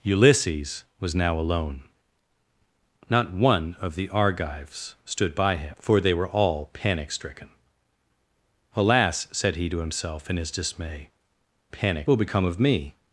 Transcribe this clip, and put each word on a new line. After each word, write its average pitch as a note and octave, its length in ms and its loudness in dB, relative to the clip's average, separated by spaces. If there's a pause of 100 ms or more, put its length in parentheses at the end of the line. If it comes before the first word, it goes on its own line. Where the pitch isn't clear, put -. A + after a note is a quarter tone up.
Ulysses G2 800 4 (160)
was F2 140 -4
now E2+ 260 0
alone; D#2+ 440 -4 (1300)
not A#2 220 2
one F#2 480 2
of E2+ 160 -6
the F#2 140 -6
Argives E2+ 880 -2 (100)
stood E2+ 300 -4
by F#2+ 220 0
him, D2+ 220 -10
for G#2+ 200 2
they F#2 140 2
were F2 140 -2
all F2 460 0
panic D#2+ 380 -4
stricken. - 380 -12 (1300)
"Alas," G#2+ 560 2
said F#2 240 -2
he E2+ 140 -4
to E2+ 100 -4
himself D#2+ 500 -8
in F2+ 80 -2
his E2 120 -6
dismay, D#2+ 600 -8 (640)
"panic F2 380 -2
will C#3 100 6
become G2+ 280 0
of F2 140 -2
me? G#2 360 0 (180)